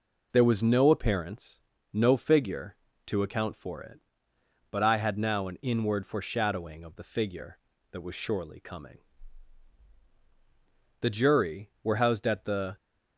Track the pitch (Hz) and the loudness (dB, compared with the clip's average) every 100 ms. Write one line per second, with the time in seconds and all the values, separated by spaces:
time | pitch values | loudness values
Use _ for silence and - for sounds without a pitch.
0 | _ _ _ 123 120 107 113 120 143 156 | _ _ _ 4 6 4 4 6 6 6
1 | 117 98 82 113 - - _ _ _ 107 | 2 0 -2 -12 -14 -20 _ _ _ 2
2 | 117 131 - 156 110 73 95 _ _ _ | 4 4 4 4 4 -6 -10 _ _ _
3 | - 104 101 - 90 85 92 78 71 - | -4 -2 0 -2 -4 -4 -10 -10 -12 -18
4 | _ _ _ _ _ _ _ 101 107 110 | _ _ _ _ _ _ _ 0 2 2
5 | 107 101 110 104 92 90 127 117 107 101 | 0 -2 -2 -2 -4 -6 -2 -2 0 -2
6 | 98 104 - 117 107 95 82 78 82 82 | -2 -8 -4 -2 0 -2 -8 -12 -14 -16
7 | - - 107 90 64 - _ _ _ 92 | -6 -4 -4 -4 -14 -18 _ _ _ -10
8 | 87 - - 101 80 80 - 87 69 - | -10 -8 -4 -4 -4 -14 -14 -14 -14 -20
9 | _ _ - - - - - _ - - | _ _ -16 -16 -20 -20 -20 _ -20 -20
10 | _ _ _ _ _ _ _ _ _ _ | _ _ _ _ _ _ _ _ _ _
11 | 123 104 135 147 90 82 110 _ 110 107 | -4 2 4 4 2 -6 -14 _ -2 2
12 | 120 113 120 107 - 101 95 101 _ _ | 2 2 -2 -2 -2 -2 -4 -8 _ _
13 | _ | _